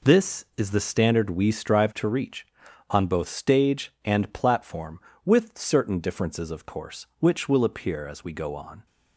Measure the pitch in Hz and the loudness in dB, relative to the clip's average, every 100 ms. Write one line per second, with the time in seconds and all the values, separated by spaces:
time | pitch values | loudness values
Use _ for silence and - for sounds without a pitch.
0 | 131 180 190 - - - 101 101 - - | 8 6 4 -12 -12 -6 -2 -2 -2 2
1 | 113 117 101 87 104 107 - 107 107 - | 4 4 0 0 0 0 2 2 2 -2
2 | 107 127 - - - _ - - _ 104 | -4 -4 -6 -12 -20 _ -20 -20 _ 0
3 | 92 90 82 - - 135 139 139 - _ | 2 0 -2 -4 2 4 4 0 -8 _
4 | - 104 101 - 123 117 - 85 80 87 | -2 0 -2 0 0 0 -4 -12 -12 -16
5 | _ _ 170 233 226 - - 147 113 92 | _ _ 2 2 2 -12 0 0 2 -2
6 | 90 - 87 - 80 78 - 78 - - | -4 -4 -6 -4 -8 -10 -10 -14 -14 -18
7 | - _ 170 170 - 135 113 - 98 78 | -20 _ 0 0 0 2 2 -2 -6 -6
8 | 73 71 90 78 78 73 - 95 _ _ | -8 -10 -12 -8 -8 -8 -14 -20 _ _
9 | _ | _